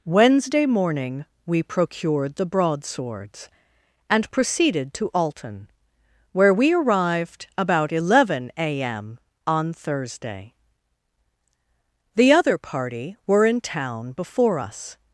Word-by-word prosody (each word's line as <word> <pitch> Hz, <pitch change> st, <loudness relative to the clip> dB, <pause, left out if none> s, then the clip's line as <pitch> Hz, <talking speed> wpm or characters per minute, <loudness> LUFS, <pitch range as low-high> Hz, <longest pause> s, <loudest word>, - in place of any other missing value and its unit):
Wednesday 260 Hz, -, +4 dB
morning 150 Hz, -, -2 dB, 0.2 s
we 170 Hz, -1 st, 0 dB
procured 155 Hz, -5 st, -3 dB
the 190 Hz, -, -1 dB
broadswords, 145 Hz, -, -4 dB, 0.6 s
and 215 Hz, +1 st, +2 dB
proceeded 255 Hz, -, 0 dB
to 215 Hz, -, -4 dB
Alton, 145 Hz, -, -4 dB, 0.6 s
where 195 Hz, +1 st, +6 dB
we 270 Hz, -, +4 dB
arrived 180 Hz, -, 0 dB
about 180 Hz, -5 st, +1 dB
eleven, 165 Hz, -, +3 dB
A.M., 125 Hz, -9 st, -5 dB, 0.3 s
on 160 Hz, +1 st, 0 dB
Thursday. 120 Hz, -, -8 dB, 1.6 s
The 245 Hz, +5 st, +7 dB
other 295 Hz, -, +5 dB
party 130 Hz, +4 st, -8 dB
were 205 Hz, +2 st, +5 dB
in 235 Hz, +2 st, +1 dB
town 125 Hz, -, -7 dB
before 185 Hz, -, 0 dB
us. 105 Hz, -7 st, -10 dB
165 Hz, 105 wpm, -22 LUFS, 135-210 Hz, 1.6 s, The